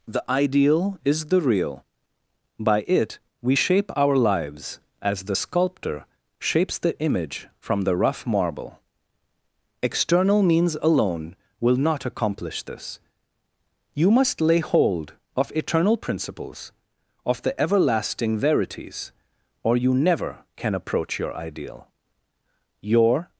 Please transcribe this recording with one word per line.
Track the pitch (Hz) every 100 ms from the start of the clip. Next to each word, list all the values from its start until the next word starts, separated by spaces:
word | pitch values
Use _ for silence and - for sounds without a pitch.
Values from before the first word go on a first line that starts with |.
| -
"The | 110 -
ideal | 131 143 139 139 156 196 190
is | 139 156 156
the | 185
real." | 147 101 78 67 _ _ _ _ _ _ _ -
By | 110 107
it | 104 175 110 - _ _
we | 120
shape | 135 - 185 202 -
our | 143 135
lives | 110 92 73 73 - - _ _
as | 101 98
the | 95
sculptor | 98 - 175 180 _ - 73 - _ _ _
shapes | - 160 180 -
the | 175 -
image | 151 101 78 - - _
from | - 101
the | 92 90
rough | 120 139 127
marble. | 104 87 71 60 - _ _ _ _ _ _ _ _ _ _
External | 123 - - 175 190 208
means | 190 165 170 151
alone | 160 151 101 85 80 - _ _
will | 120 127
not | 151 151 123
accomplish | - 110 98 85 -
this. | - 60 - - _ _ _ _ _ _ _ _ _
You | 143 175
must | 240 262 -
lay | 160 170
hold | 156 165 123 87 78 - _ -
of | 135
eternal | 117 - 165 185 226
principles, | - 95 - - 69 - - _ _ _ _ _ -
of | 123
the | - -
everlasting | 160 196 151 113 - - 113 110
verities, | 139 143 95 - - - - _ _ _ _ _
or | 113 123
you | 127
never | 127 170 151 82 67 _ -
can | 110
approach | 95 - 92 80 -
your | 82
ideal. | 62 82 78 69 58 - _ _ _ _ _ _ _ _ _
Your | 104 113 113 139 175